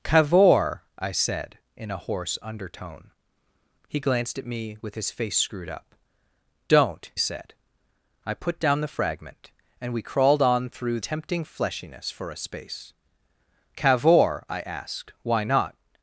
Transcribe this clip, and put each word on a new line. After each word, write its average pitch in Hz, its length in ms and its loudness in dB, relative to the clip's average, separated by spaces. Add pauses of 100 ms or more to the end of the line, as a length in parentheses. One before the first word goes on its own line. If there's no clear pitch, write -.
"Cavor," 151 800 4 (140)
I 95 140 -6
said - 480 -4 (160)
in 107 160 -8
a 92 100 -6
hoarse 92 400 -4
undertone. 95 680 -12 (760)
He 147 120 -4
glanced 123 400 0
at 123 80 -8
me 110 340 -6
with 107 140 -8
his - 160 -4
face 113 260 -4
screwed 90 320 -4
up. - 280 -12 (720)
"Don't," 120 480 4
said. - 360 -6 (720)
I 110 80 -4
put - 260 -4
down 147 220 2
the 151 80 -4
fragment, 80 640 -6 (300)
and 123 120 -6
we 117 100 -2
crawled 139 380 4
on 123 300 2
through 120 300 -4
tempting 156 460 -4
fleshiness - 680 -6
for 87 220 -8
a 78 60 -12
space. - 560 -12 (840)
"Cavor," 131 760 4
I 92 120 -4
asked, - 600 -10
"why 113 220 0
not? 117 320 0 (280)